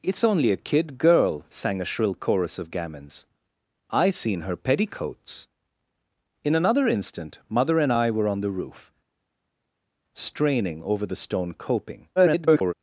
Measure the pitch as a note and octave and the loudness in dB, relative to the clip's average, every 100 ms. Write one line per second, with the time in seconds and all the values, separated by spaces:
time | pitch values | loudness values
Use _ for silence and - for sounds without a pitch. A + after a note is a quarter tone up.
0 | E3+ - A3+ F#3+ A#2+ G2 - D3 E3 C3 | -2 0 2 4 2 0 0 0 0 2
1 | E3 E3+ G2 D2+ - - A2+ F#2+ F2+ - | 4 6 4 -2 -8 -4 -2 -2 -4 0
2 | G#2+ F#2 - G2+ E2+ - E2 F2+ E2+ D2 | 0 0 0 0 0 -4 -6 -6 -6 -10
3 | C#2+ - - _ _ _ _ _ _ A#2+ | -14 -16 -16 _ _ _ _ _ _ 2
4 | F#3+ F#3 A2+ F#2 F2 F2 - D3+ G#3+ - | 2 0 -4 -4 -4 -4 0 0 0 -4
5 | D2+ - - - - _ _ _ _ _ | -8 -8 -14 -14 -14 _ _ _ _ _
6 | _ _ _ _ D3 D#3+ F3+ B3 C4 A2 | _ _ _ _ 0 2 2 2 2 0
7 | F#2 - D#2+ - _ A2+ C#3 E3 C#3+ A#2+ | -2 -8 -12 -14 _ 0 2 2 2 2
8 | A#2 A2 G#2 G2+ G2+ F#2 C#2+ - - _ | 2 2 0 0 -2 -4 -8 -12 -20 _
9 | _ _ _ _ _ _ _ _ _ _ | _ _ _ _ _ _ _ _ _ _
10 | _ - - - D3 C3 F#2+ D#2+ E2+ G#2 | _ -10 -8 0 0 2 -2 -4 -4 -2
11 | G2 F#2 - G2 F2 - - A#2 - - | -2 -6 -2 -2 -4 -8 -4 -4 -4 -16
12 | - - F3+ E3+ D#3+ D#3 F#2 - | -4 2 4 4 2 4 2 -2